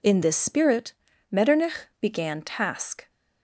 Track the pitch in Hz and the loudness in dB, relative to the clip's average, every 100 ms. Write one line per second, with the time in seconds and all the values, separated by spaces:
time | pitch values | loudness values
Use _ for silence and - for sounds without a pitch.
0 | 208 190 160 160 - 285 311 233 233 _ | 4 4 2 0 -2 2 2 2 -4 _
1 | _ _ _ 190 226 302 330 - - _ | _ _ _ 0 4 2 0 -6 -16 _
2 | - 190 160 151 - - 196 - - - | -4 -2 -4 -6 -10 -4 -4 -4 -12 -12
3 | _ _ _ _ | _ _ _ _